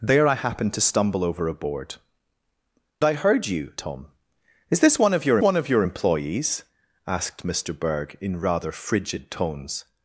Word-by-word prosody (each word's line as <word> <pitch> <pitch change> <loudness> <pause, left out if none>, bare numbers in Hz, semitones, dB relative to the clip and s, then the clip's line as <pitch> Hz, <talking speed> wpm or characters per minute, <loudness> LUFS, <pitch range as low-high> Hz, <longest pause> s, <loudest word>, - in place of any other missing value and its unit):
There 140 +5 +6
I 140 - +5
happened 115 -4 -3
to 105 - -3
stumble 100 -3 +3
over 85 -1 -2
a 80 - -2
board" 75 -1 -7 1.1
"I 155 0 +4
heard 200 - +2
you," - - -5
Tom. - - -9 0.6
"Is - - +2
this 310 -3 +7
one 210 -4 +5
of 170 -5 +1
your 125 -4 +5
one 195 -3 +4
of 165 -4 0
your 120 -5 +4
employees?" 80 -5 -1 0.4
asked - - -4
Mister - - -2
Berg 75 -3 -4
in 95 -3 -5
rather 85 -3 -1
frigid - - -4
tones. 75 -6 -5
105 Hz, 165 wpm, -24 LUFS, -, 1.1 s, this